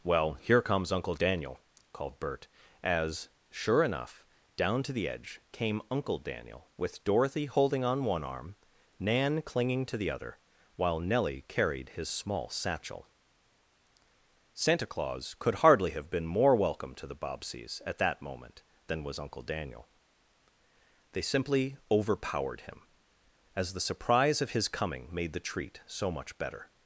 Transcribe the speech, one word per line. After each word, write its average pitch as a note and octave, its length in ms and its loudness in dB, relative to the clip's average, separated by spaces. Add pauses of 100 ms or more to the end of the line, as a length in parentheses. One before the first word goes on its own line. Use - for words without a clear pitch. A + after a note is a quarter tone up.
"Well, D#2+ 300 4
here A#2 300 4
comes F#2+ 280 0
Uncle F#2 220 0
Daniel!" E2 460 0 (340)
called C#2+ 260 -8
Bert, C#2+ 280 -6 (340)
as, D#2+ 480 0 (220)
sure B2+ 320 2
enough, D2+ 420 -4 (300)
down G2+ 260 2
to C#3 120 -6
the G2+ 140 -2
edge B1 340 -10 (100)
came G#2+ 400 -2
Uncle C3 260 -2
Daniel A#1+ 580 -10
with - 280 -4
Dorothy C3 420 2
holding C#3 380 2
on C3 200 0
one F2+ 200 0
arm, C2 320 -8 (440)
Nan C3+ 440 2
clinging B2+ 420 0
to B2 120 -6
the G2 120 0
other, B1+ 300 -8 (360)
while E2+ 240 2
Nellie F2 460 0
carried D2 440 -2
his - 200 -8
small F#2+ 400 -4
satchel. - 580 -6 (1500)
Santa D#3 320 2
Claus C2+ 500 -4
could - 180 2
hardly G#2 360 8
have D2+ 180 -8
been E2 160 0
more A#2 300 6
welcome D2+ 400 0
to - 100 -12
the C#2 100 -10
Bobbseys B1+ 720 -8
at - 140 -6
that F2+ 240 0
moment B1 400 -12 (240)
than D#2+ 160 -2
was C#2+ 160 -6
Uncle D2 240 -10
Daniel. C#2+ 440 -8 (1200)
They F#2+ 100 -2
simply C3+ 560 0 (140)
overpowered F#2 680 0
him, - 260 -16 (680)
as F#2+ 180 -2
the F#2 60 -6
surprise B2+ 640 2
of C3+ 100 -2
his A2 160 2
coming D2 440 -4
made E2+ 220 -2
the E2+ 60 -4
treat - 460 -8
so - 240 -4
much D2+ 300 -6
better. - 320 -6 (140)